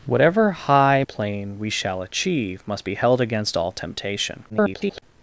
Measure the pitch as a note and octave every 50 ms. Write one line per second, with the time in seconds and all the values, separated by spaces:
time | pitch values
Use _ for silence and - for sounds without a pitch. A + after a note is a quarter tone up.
0 | - B2+ B2 A#2+ C#3 E3 F3+ A3 A3 G#3 E3+ - - - C#3 C#3 C#3 C#3 C#3 C3+
1 | C3+ - - - G#2+ G#2 G#2 G2+ G2+ G2+ G2+ G2+ G#2+ G#2+ - - - G2+ F#2 F#2
2 | F#2 F#2 - - - F#3+ F3 C#3+ A2+ F#2 F#2 F#2+ - - G2+ - - - G2 -
3 | B2+ A#2+ B2+ B2+ B2 A2 A#2 G#2+ G#2 - - F2 E2+ F2 - - - E2+ - -
4 | - G2 G2+ G2+ - - - - - - A2 A3 G#3 F#3+ - - - G2+ - -
5 | _ _ _ _